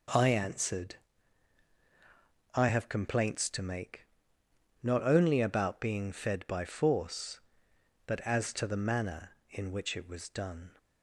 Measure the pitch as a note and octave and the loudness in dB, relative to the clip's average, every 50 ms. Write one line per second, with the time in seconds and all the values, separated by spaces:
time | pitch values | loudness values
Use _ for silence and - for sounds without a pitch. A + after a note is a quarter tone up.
0 | _ - - B2 B2 C3 A#2+ G#2+ G2 F#2+ - - - - G#2 F#2 F2+ F#2+ - - | _ 2 4 6 6 6 4 4 0 -2 -4 -4 -4 -4 -2 -4 -6 -8 -12 -20
1 | _ _ _ _ _ _ _ _ _ _ _ _ _ _ _ _ _ _ _ _ | _ _ _ _ _ _ _ _ _ _ _ _ _ _ _ _ _ _ _ _
2 | - - - _ _ _ _ _ _ _ - B2+ B2+ A#2+ A2+ A#2 - - - G#2+ | -20 -20 -20 _ _ _ _ _ _ _ 2 4 4 4 4 2 0 0 -4 -4
3 | F#2+ - - A#2+ A2 G#2+ - - - - - - F#2+ F#2 F2+ F2+ F2+ - - - | -2 0 0 0 0 0 0 -4 -6 -4 -4 -6 -6 -4 -6 -6 -8 -10 -14 -20
4 | - _ _ _ _ _ _ _ _ _ _ _ _ _ _ _ - A#2+ B2 A#2+ | -20 _ _ _ _ _ _ _ _ _ _ _ _ _ _ _ 0 2 2 2
5 | A2+ B2+ D3+ E3+ F3 E3 D3 C3 A2+ G#2+ - A2 G2 F#2 - - - A2+ G#2+ G2+ | 4 6 6 6 6 6 4 4 2 2 2 2 0 0 -2 -2 -2 -2 -2 -2
6 | G2 G2 F2+ - - A2+ G2+ F2+ - - F#2+ F2+ F2 - - - D3+ D#3 C#3 G2+ | -4 -4 -6 -4 -2 -2 -2 -2 -4 -4 -4 -4 -4 -6 -2 2 2 4 4 2
7 | E2 F2 - - - - - - _ _ _ _ _ _ _ _ _ _ _ _ | 0 -4 -8 -10 -8 -10 -12 -14 _ _ _ _ _ _ _ _ _ _ _ _
8 | _ - A2 - - A2+ A#2 A#2 A2 - - - A#2+ G2 G#2 G2+ G2+ A2 A#2 A#2+ | _ -6 -6 -4 0 0 0 0 0 -2 -4 -4 -2 -2 0 0 0 2 2 0
9 | A2 F#2+ D#2+ D#2+ - - - _ _ _ - - G2 F#2+ F#2 G2+ F#2+ - - F#2+ | 0 -2 -4 -8 -12 -16 -20 _ _ _ -8 -6 -6 -4 -4 -4 -4 -4 -6 -8
10 | F2 F2 F2+ E2+ - - _ - G2 F#2 F2 E2+ F2 F2+ _ _ _ _ _ _ | -8 -10 -12 -12 -12 -10 _ -6 -6 -6 -8 -10 -14 -16 _ _ _ _ _ _